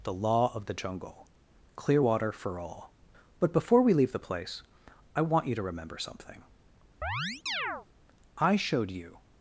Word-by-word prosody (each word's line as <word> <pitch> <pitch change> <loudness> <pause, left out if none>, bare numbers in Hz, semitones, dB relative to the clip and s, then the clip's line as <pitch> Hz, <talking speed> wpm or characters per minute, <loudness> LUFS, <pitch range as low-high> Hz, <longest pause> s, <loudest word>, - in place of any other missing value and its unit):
The - - -4
Law 115 +5 +2
of 110 -2 -8
the 105 - -5
Jungle 95 -1 -9 0.5
Clear 145 0 +3
Water 110 -5 +3
for 100 -4 -7
All 85 - -13 0.5
But - - +3
before 240 +2 +6
we 235 -6 +6
leave 135 -4 +4
the - - -4
place, - - -7 0.5
I 150 - +3
want 160 -2 +2
you 120 - -1
to 110 - -3
remember 85 -3 -8
something. - - -10 1.9
I 195 +2 +5
showed 115 - 0
you 90 -2 -12
110 Hz, 155 wpm, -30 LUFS, 95-145 Hz, 1.9 s, before